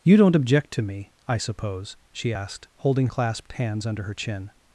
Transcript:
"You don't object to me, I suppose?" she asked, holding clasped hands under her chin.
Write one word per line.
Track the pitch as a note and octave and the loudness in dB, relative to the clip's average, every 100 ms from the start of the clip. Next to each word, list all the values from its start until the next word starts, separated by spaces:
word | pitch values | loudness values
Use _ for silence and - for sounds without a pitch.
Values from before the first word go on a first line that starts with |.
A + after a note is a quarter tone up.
"You | - G#3+ | 8 8
don't | G3 | 8
object | E3+ A#2+ C#3+ - | 4 4 2 0
to | - | -6
me, | G#2 G2 G2 _ - | -6 -8 -14 _ -4
I | A#2 | -4
suppose?" | - G#2+ G#2+ F#2+ G2+ - _ | -4 -6 -8 -8 -12 -18 _
she | - A#2+ | -8 -6
asked, | G#2 G2 - - _ | -6 -8 -14 -20 _
holding | C3+ C3+ B2+ | 0 2 0
clasped | - A#2 A2+ _ | 0 -2 -4 _
hands | - A#2 G#2+ A2+ | -6 -4 -4 -4
under | G#2+ | -6
her | G2+ | -8
chin. | G2+ - G2+ G2+ _ _ | -8 -8 -8 -10 _ _